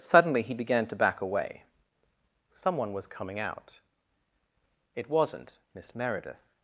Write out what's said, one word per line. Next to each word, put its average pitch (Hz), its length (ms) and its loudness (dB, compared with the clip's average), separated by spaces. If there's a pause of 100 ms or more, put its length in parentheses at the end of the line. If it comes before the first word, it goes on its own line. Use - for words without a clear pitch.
Suddenly 170 380 6
he 110 140 -6
began 117 320 0
to 107 80 -8
back 101 260 2
away. 95 400 -4 (880)
Someone 139 400 -4
was 98 140 -6
coming 101 340 -10
out. - 400 -10 (1160)
It 120 140 -10
wasn't 147 480 -2 (180)
Miss - 180 -16
Meredith. 117 560 -8 (140)